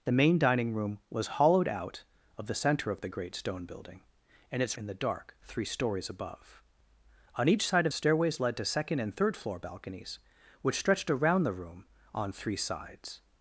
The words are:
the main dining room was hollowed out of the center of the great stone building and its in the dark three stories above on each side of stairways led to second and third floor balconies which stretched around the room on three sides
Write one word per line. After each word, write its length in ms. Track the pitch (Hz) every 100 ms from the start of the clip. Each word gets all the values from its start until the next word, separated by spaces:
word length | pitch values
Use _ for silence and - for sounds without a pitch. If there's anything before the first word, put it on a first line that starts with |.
the 80 | -
main 280 | 123 147 170
dining 340 | 139 123 117
room 260 | 110 104 104 _
was 240 | 113 107 -
hollowed 300 | 147 185 170
out 380 | 101 87 - - _ _
of 120 | - 104
the 80 |
center 340 | 104 147 147 -
of 120 | 95
the 80 | 95
great 260 | 98 90
stone 300 | - - 92
building 360 | 87 85 87 92 _ _ _ _ _
and 120 | 127
its 140 | 123
in 120 | - 104
the 80 |
dark 400 | 95 123 95 - _
three 220 | - -
stories 440 | 104 - 123 98 -
above 540 | 95 90 - - - _ _ _ _ _ _ _
on 140 | - 123
each 180 | 208 -
side 200 | 180 165
of 60 |
stairways 480 | - 151 156 165 151
led 160 | 123 117
to 80 |
second 340 | 104 151 151 147
and 160 | 107
third 200 | - 208
floor 240 | - 113 87
balconies 600 | 85 90 - 95 - - _ _ - _
which 160 | 135 -
stretched 320 | - 190 -
around 320 | 135 156 185
the 100 | 143
room 320 | 92 85 87 - _ _
on 180 | - 101
three 240 | - 113 98
sides 640 | - 80 78 - - - _ _